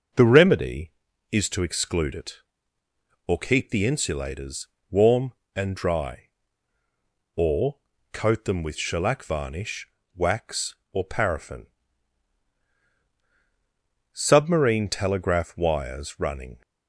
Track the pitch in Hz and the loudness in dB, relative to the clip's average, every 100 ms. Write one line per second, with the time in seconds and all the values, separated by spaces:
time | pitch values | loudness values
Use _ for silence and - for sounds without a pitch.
0 | _ - 117 135 185 101 64 65 82 _ | _ 4 8 10 8 4 -2 -6 -10 _
1 | _ _ _ 110 - - 87 - - 87 | _ _ _ -2 -2 -4 -4 -4 -4 -2
2 | 73 - - - _ _ _ _ _ _ | -2 -6 -14 -18 _ _ _ _ _ _
3 | _ _ - 90 - 131 - 107 104 147 | _ _ -4 -4 2 0 0 0 0 0
4 | - 73 67 67 69 - - _ _ 92 | -4 -4 -6 -8 -10 -12 -16 _ _ 4
5 | 110 123 131 _ _ - 98 95 92 82 | 6 4 -2 _ _ -6 -6 -2 -2 -2
6 | 69 60 _ _ _ _ _ _ _ _ | -4 -10 _ _ _ _ _ _ _ _
7 | _ _ _ - 85 76 131 - _ _ | _ _ _ -2 0 0 -2 -4 _ _
8 | _ - 110 113 - 90 78 - - 85 | _ -2 0 0 -2 -4 -4 -6 -6 -2
9 | 98 135 - 76 67 76 107 - - _ | -2 -4 -6 -6 -6 -8 -10 -10 -14 _
10 | _ 90 87 110 - - - - _ 95 | _ -2 0 0 -6 -8 -8 -12 _ -6
11 | - - 104 78 - 64 - _ _ _ | -4 -2 -2 -2 -8 -16 -16 _ _ _
12 | _ _ _ _ _ _ _ _ _ _ | _ _ _ _ _ _ _ _ _ _
13 | _ _ _ _ _ _ _ _ _ _ | _ _ _ _ _ _ _ _ _ _
14 | _ - - 147 151 170 131 110 101 - | _ -8 4 4 4 2 2 2 -2 -2
15 | 95 98 92 87 85 - 85 76 64 67 | -2 -2 0 0 -2 -2 0 0 -4 -10
16 | 76 - 80 69 64 58 _ _ | -12 -6 -6 -6 -12 -18 _ _